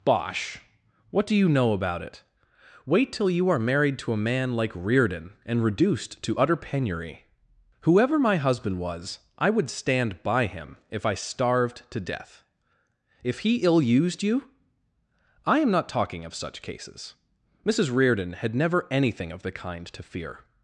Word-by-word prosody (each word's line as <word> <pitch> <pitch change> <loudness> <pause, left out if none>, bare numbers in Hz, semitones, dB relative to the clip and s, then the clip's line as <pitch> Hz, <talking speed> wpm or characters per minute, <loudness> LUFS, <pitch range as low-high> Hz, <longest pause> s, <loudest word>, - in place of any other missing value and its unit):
'Bosh! - - 0 0.5
What 205 +1 +1
do 215 - +2
you 200 -2 +5
know 130 -8 +4
about 90 -4 -2
it? - - -14 0.6
Wait 225 - +3
till 205 -4 +1
you 180 +1 +2
are 180 - +3
married 135 +3 +2
to 120 - -3
a 105 -1 -2
man 125 +2 0
like 110 -2 -2
Reardon, 95 -3 +1
and 120 0 0
reduced 110 -4 0
to - - -2
utter 140 +7 +4
penury.' 90 - -5 0.6
'Whoever 215 - +5
my 210 -7 +4
husband 125 - -1
was, 90 +1 -7 0.2
I 195 - +3
would 210 -2 +1
stand 125 - -1
by - - +1
him, - - -13
if - - -7
I - - +1
starved 125 -1 0
to 120 - -5
death.' 90 - -10 0.8
'If 125 0 -3
he 230 +3 +2
ill 170 -5 +5
used 155 +9 +2
you?' 255 +5 0 1.0
'I - - +5
am 270 -9 +3
not 170 -3 +1
talking 85 -2 -3
of 80 - -13
such - - -8
cases. - - -12 0.5
Missus 215 - +2
Reardon 120 -8 +2
had 115 +5 -5
never 170 +5 +1
anything 115 -11 0
of 90 - -14
the 95 - -6
kind 85 -2 -10
to - - -14
fear. - - -11
125 Hz, 170 wpm, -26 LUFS, 105-175 Hz, 1.0 s, you